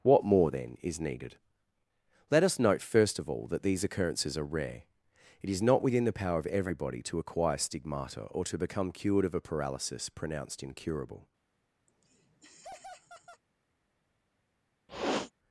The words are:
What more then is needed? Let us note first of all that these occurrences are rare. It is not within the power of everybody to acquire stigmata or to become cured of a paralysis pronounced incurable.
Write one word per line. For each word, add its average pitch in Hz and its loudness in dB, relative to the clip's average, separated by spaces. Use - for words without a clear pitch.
What 131 8
more 95 6
then 62 -6
is 80 -6
needed? 65 -6
Let 156 6
us 185 2
note 101 6
first - 4
of 76 -6
all 58 -4
that 78 -4
these 95 0
occurrences 82 -2
are 76 -2
rare. 71 -6
It 92 -6
is 98 -2
not 123 4
within 120 2
the 110 2
power 90 -2
of 76 -4
everybody 76 -4
to - -4
acquire 80 0
stigmata 69 -6
or - -6
to - -6
become 90 -2
cured 98 2
of 85 -4
a 82 -2
paralysis 67 -6
pronounced 76 -8
incurable. 67 -8